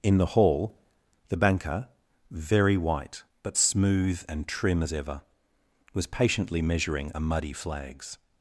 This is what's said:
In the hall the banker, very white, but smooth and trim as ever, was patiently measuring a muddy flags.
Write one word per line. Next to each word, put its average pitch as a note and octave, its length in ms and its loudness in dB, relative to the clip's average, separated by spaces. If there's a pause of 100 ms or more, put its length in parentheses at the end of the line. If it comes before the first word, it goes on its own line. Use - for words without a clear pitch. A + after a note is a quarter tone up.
In G2 140 6
the F#2 100 4
hall F#2+ 500 2 (520)
the F#2 80 -2
banker, F#2+ 500 0 (420)
very G2 460 2
white, D#2+ 480 -4 (200)
but G2+ 120 -10
smooth F#2+ 720 2
and D#2 200 -6
trim F2+ 360 0
as D#2 100 -2
ever, D2 300 -6 (720)
was F#2 120 -4
patiently F#2+ 560 -2
measuring D#2+ 500 -2
a D2+ 80 -10
muddy D#2 340 -2
flags. C#2 640 -12 (240)